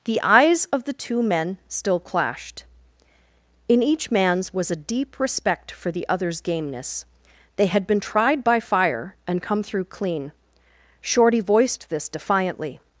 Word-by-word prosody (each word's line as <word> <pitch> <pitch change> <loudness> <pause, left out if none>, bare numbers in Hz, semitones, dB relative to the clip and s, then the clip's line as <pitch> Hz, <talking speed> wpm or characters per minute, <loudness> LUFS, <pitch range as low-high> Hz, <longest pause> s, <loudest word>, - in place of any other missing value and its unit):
The 225 -1 0
eyes 300 +11 +7
of 275 -3 -1
the 280 - -4
two 240 -2 -3
men 180 -4 -1
still 185 -3 -1
clashed. 65 - -4 1.1
In 240 0 +5
each 310 +5 0
man's 185 -4 +1
was 180 -2 -2
a - - 0
deep 245 - -5
respect 265 0 -1
for 175 - -6
the 175 +1 -6
other's 175 -3 -2
gameness. 150 -7 -5 0.5
They 205 0 +3
had 195 +1 0
been 210 +1 +2
tried 230 +8 +1
by 235 0 +4
fire 185 -3 0
and 180 0 -2
come 210 +3 -2
through 200 -2 -4
clean. 165 -7 -6 0.7
Shorty 235 -1 +4
voiced 225 +4 +2
this 155 -2 -5
defiantly. 160 -3 -2
195 Hz, 150 wpm, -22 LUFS, 175-235 Hz, 1.1 s, eyes